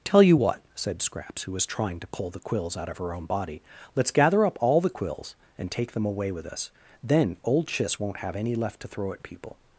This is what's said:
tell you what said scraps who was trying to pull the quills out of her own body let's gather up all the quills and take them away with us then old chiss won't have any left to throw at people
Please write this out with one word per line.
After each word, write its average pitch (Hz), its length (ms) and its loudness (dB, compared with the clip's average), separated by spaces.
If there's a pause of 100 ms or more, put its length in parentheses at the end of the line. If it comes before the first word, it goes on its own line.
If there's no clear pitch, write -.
tell 202 200 8
you 175 120 10
what 120 280 2 (120)
said 92 280 -6
scraps - 400 -8
who 95 100 -8
was 92 140 -4
trying 92 340 -4
to - 60 -12
pull 90 240 -6
the 92 100 -12
quills 87 360 -4
out 82 120 -6
of - 80 -8
her 87 160 -6
own 87 140 -8
body 90 360 -4 (320)
let's 131 160 0
gather 180 360 6
up - 160 -4
all 135 180 4
the 175 80 0
quills - 480 -6 (220)
and 92 120 -6
take 120 220 -4
them 107 140 -2
away 101 260 -2
with 80 140 -8
us - 240 -10 (340)
then 123 400 2
old 147 220 2
chiss - 340 -4
won't 101 240 -6
have 90 120 -4
any 117 200 -2
left 113 240 -4
to - 80 -12
throw 98 240 -4
at 98 100 -12
people - 360 -14 (220)